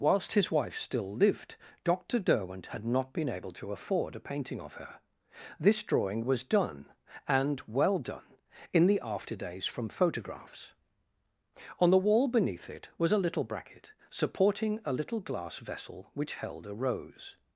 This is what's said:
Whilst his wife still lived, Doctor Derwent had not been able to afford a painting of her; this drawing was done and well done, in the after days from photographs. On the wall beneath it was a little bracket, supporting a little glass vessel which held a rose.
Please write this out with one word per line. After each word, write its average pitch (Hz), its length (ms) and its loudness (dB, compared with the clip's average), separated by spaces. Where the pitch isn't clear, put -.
Whilst 170 320 2
his 202 160 4
wife 127 260 0
still 101 380 -4
lived, 165 440 2
Doctor 175 340 0
Derwent 98 560 2
had 107 100 -6
not 127 300 2
been 156 160 0
able 92 220 -4
to 98 200 -8
afford 110 440 -2
a - 100 -12
painting 139 340 -4
of 76 220 -10
her; - 180 -14
this - 240 4
drawing 113 420 0
was 127 180 2
done 90 440 0
and 139 400 2
well 156 320 2
done, 98 260 -6
in 170 140 6
the 202 160 4
after 110 320 -4
days 95 320 -6
from 113 220 -4
photographs. - 840 -2
On 175 140 6
the 190 100 6
wall 214 260 4
beneath 175 400 0
it - 300 -12
was 165 140 2
a 202 100 4
little 170 220 0
bracket, - 500 -10
supporting 208 760 0
a 143 80 0
little 151 260 -4
glass 95 400 -6
vessel 92 560 -10
which 147 180 -4
held 85 320 -8
a 101 80 -8
rose. 104 640 -4